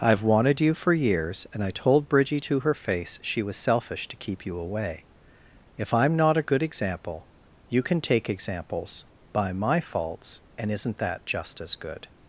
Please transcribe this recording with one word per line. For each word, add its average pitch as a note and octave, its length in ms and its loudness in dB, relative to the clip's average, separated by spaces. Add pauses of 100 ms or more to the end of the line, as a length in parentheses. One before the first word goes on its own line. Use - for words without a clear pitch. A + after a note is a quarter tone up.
I've A2 200 4
wanted A2+ 360 4
you D#3 140 2
for F3 200 0
years, F#2 600 0
and G#2+ 100 -4
I G2 60 -2
told C#3+ 400 2
Bridgie C#3+ 320 2
to C#3 220 -2
her D3+ 120 0
face - 480 -4
she - 200 -2
was G2 160 -4
selfish - 500 0
to - 80 -12
keep - 300 -8
you F2 120 -6
away. F2+ 480 -6 (720)
If A2+ 180 -2
I'm C#3 220 4
not D#3+ 220 4
a D#3 40 2
good C3+ 200 2
example, F2+ 720 -4 (360)
you B2 160 2
can E3+ 160 0
take A2+ 300 2
examples F#2 760 -6 (280)
by G2 180 0
my A2+ 300 0
faults, - 600 -4 (160)
and G#2+ 140 -4
isn't G#2 260 -4
that F2+ 280 -4
just - 340 -6
as E2 160 -8
good? - 320 -12 (200)